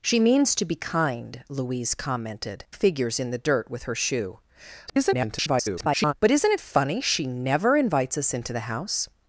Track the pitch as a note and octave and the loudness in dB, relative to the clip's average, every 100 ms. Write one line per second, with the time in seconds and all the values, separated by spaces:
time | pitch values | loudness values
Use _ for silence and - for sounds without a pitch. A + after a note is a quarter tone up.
0 | - A#3 A3+ C4+ C#4+ - E3+ E3 - E3 | 2 4 6 6 4 0 -2 -4 -2 0
1 | D#3 A#2+ A2+ A2+ - C#3 B2+ B2 A#2 - | 0 -2 -8 -14 -8 -6 -4 -2 -4 -4
2 | C#3+ B2 A2 G#2 A2+ G2 - - G3+ C#3+ | -4 -4 -6 -8 -10 -10 -16 2 2 2
3 | A#2+ - B2 A#2+ D3+ B2+ - A#2+ - A#2 | -2 -2 -4 -2 2 2 0 -8 -6 -4
4 | - B2+ F#2+ - _ _ - - - - | -2 -2 -4 -10 _ _ -20 -18 -2 0
5 | C#4 F#4 A2+ - - C3 G#2+ F2+ D3+ C#3+ | 2 2 0 -2 0 2 2 -2 0 2
6 | D3+ C#3+ A3 C#4+ G#4 G#4 - - C#3 G3+ | 0 2 4 4 2 0 0 0 2 -2
7 | - - C3 B2 B2+ D3 A3 D4+ B3+ D3 | -2 -2 -2 -2 0 2 4 2 4 2
8 | C3 D3+ C#3 B2+ - A#2 A2+ A2+ F#3+ - | 0 -2 -2 -4 -4 -6 -4 -6 -4 -6
9 | - _ | -6 _